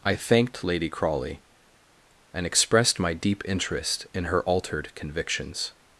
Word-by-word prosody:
I 100 -1 +2
thanked 115 +3 +2
Lady 85 -2 -1
Crawley, - - -3 0.9
and - - -4
expressed 115 -2 +5
my 85 -2 0
deep 100 +5 -2
interest 95 -2 -2
in 90 -1 -4
her 90 +1 0
altered 90 +1 -2
convictions. 75 -2 -4
90 Hz, 130 wpm, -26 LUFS, 85-100 Hz, 0.9 s, expressed